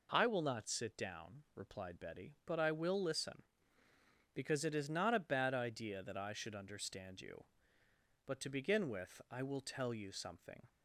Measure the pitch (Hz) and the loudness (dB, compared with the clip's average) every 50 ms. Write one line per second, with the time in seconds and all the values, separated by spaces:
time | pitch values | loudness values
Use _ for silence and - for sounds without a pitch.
0 | _ - - 151 208 240 220 185 156 143 127 113 - - - - 120 107 _ - | _ 4 6 6 6 8 6 4 4 4 2 0 -2 -2 -2 0 0 -2 _ -2
1 | 113 95 87 82 82 85 110 147 147 _ _ 95 95 _ - 107 92 90 87 85 | -4 -2 -2 -8 -10 -12 -14 -16 -18 _ _ -10 -10 _ -6 -6 -6 -6 -6 -6
2 | 90 82 82 85 95 131 147 _ _ - 170 165 160 156 156 156 160 175 190 202 | -8 -8 -6 -8 -10 -12 -14 _ _ -2 0 2 4 2 2 2 2 2 2 4
3 | 190 165 160 - - - - - - _ _ _ _ _ _ _ _ _ - - | 2 2 0 0 -2 -4 -8 -12 -18 _ _ _ _ _ _ _ _ _ -20 -20
4 | _ - _ _ _ _ _ 139 135 - 160 143 160 160 147 151 143 139 156 165 | _ -20 _ _ _ _ _ -6 0 0 2 2 2 0 0 0 0 0 0 2
5 | 190 226 240 220 160 - 139 131 131 131 135 127 120 120 110 - 117 107 98 95 | 4 4 4 2 2 2 2 4 4 4 4 2 0 0 -2 -4 -4 -2 -2 -4
6 | 92 98 95 98 98 104 107 - - 117 104 101 98 98 104 101 - - - 95 | -4 -4 -4 -2 -2 -2 -4 -4 -6 -6 -6 -6 -8 -8 -6 -6 -6 -6 -6 -6
7 | 92 95 95 - - 50 50 50 - _ _ _ _ _ _ _ _ _ _ _ | -8 -8 -10 -10 -10 -10 -12 -12 -14 _ _ _ _ _ _ _ _ _ _ _
8 | _ _ _ _ _ - 135 - - 139 135 139 131 185 202 220 196 139 107 92 | _ _ _ _ _ -6 -4 -4 -4 -2 -2 0 4 4 4 4 4 2 0 -2
9 | 92 - - - - _ 120 127 131 135 139 135 - - - - 131 123 120 110 | -4 -6 -10 -18 -12 _ -2 -2 0 0 0 -2 -2 -4 -2 0 0 0 0 -2
10 | 101 95 98 - - 90 87 - - - - - - - _ _ | -4 -6 -6 -6 -6 -6 -8 -8 -12 -12 -12 -12 -16 -20 _ _